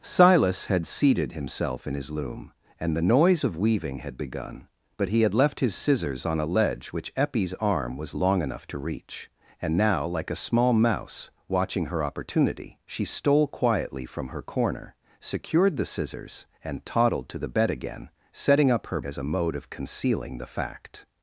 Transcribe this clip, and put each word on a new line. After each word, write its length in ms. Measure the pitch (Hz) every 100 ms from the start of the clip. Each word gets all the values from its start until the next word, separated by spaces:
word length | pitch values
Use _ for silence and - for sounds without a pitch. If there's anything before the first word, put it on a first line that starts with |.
Silas 600 | - - 180 180 95 95
had 220 | - 92 82
seated 460 | - 143 107 71
himself 520 | 82 69 - 76 64
in 80 | -
his 160 | 71 67
loom, 440 | 76 67 58 58 _ _ _
and 180 | 85 80
the 60 |
noise 400 | 87 123 175 175
of 140 | 123 80
weaving 420 | 110 110 78 65
had 180 | 71 62
begun; 500 | 69 69 55 60 - _ _ -
but 120 | 95
he 120 | 113
had 140 | 110
left 240 | 104 147 -
his 160 | 123
scissors 500 | - - 131 82 65
on 140 | 85 80
a 60 |
ledge 420 | 78 95 92 60 -
which 240 | 85 - -
Eppie's 360 | 143 113 92
arm 420 | 92 107 85 62 65
was 180 | 76
long 260 | 78 90 95
enough 240 | 73 58
to 120 | - 73
reach; 520 | 76 67 - - - _ _ _
and 160 | 85 82
now, 300 | 110 82 78
like 240 | 87 -
a 60 | -
small 340 | - 117 123
mouse, 600 | 113 117 78 53 - - _ _
watching 380 | 92 92 101 73
her 140 | 82
opportunity, 800 | 73 76 67 160 123 - 50 - _
she 160 | -
stole 460 | 104 - 143 147 147
quietly 560 | - 123 101 65 67
from 240 | 64 - 65
her 120 | 76
corner, 540 | - 127 117 60 55 _ _ _
secured 560 | - 95 - 160 196
the 100 | 143
scissors, 600 | - - 76 64 53 - - _
and 220 | 78 69
toddled 420 | - - 117 78 65
to 120 | 78
the 100 | 69
bed 200 | 82 113
again, 400 | 67 65 57 58 _ _
setting 400 | - - 139 139
up 160 | 120 -
her 140 | 80
as 140 | 71 71
a 60 |
mode 320 | 69 87 85 69
of 120 | -
concealing 680 | - 67 - 131 90 60 64
the 80 | 62
fact. 580 | - 64 53 - - - _